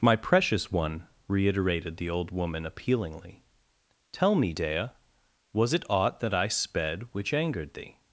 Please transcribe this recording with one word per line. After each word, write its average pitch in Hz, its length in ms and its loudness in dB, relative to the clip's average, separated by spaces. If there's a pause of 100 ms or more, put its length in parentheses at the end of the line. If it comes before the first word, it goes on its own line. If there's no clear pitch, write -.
"My 117 120 8
precious - 560 2
one," 80 360 -2 (200)
reiterated 92 680 0
the 85 120 -4
old 87 220 -2
woman 85 340 -4
appealingly, 90 800 -4 (680)
"tell 202 240 2
me, 117 160 4
Dea 82 400 -2 (640)
was 117 200 2
it 170 160 -2
aught 101 320 2
that 107 120 -2
I 95 140 0
sped 85 640 -4
which 101 220 -4
angered 143 400 -4
thee?" - 260 -16 (140)